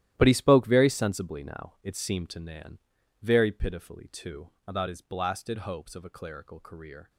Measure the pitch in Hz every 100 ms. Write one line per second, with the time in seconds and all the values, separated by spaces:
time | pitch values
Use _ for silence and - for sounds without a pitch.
0 | _ - 131 123 - 139 110 123 139 -
1 | 104 98 85 73 71 - - _ 98 -
2 | - 95 85 87 82 78 71 87 _ _
3 | _ _ 107 117 110 - 104 87 - 80
4 | - - 90 73 78 _ - 95 92 85
5 | _ 92 90 98 - 113 101 85 - 92
6 | 87 - 85 73 - 82 - 82 80 69
7 | -